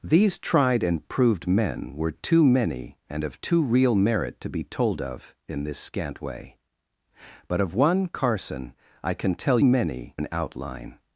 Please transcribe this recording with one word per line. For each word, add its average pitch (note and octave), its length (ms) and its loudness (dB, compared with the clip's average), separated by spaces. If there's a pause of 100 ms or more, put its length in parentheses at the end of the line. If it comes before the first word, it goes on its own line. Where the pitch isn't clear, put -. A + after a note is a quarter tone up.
These F#3+ 360 4
tried B2+ 440 2
and F2 240 0
proved A#2 400 2
men F2 480 0
were D#2+ 160 -2
too E3 320 2
many G2 540 2 (120)
and D2+ 140 -4
of D2 180 -8
too E3+ 200 2
real B2+ 340 4
merit G2 460 0
to E2 80 -6
be D#2 140 -4
told G2+ 380 -2
of C2 340 -10 (120)
in D2 160 -6
this D2 140 -6
scant D2+ 440 -8
way; B1+ 360 -10 (880)
but F2+ 140 0
of F2 140 -2
one, F3 320 2
Carson, D#2 680 -4 (300)
I F#2 100 -2
can F#2 220 0
tell B2 260 0
many F#2 540 2
an D2 160 -4
outline. C2+ 680 -8 (160)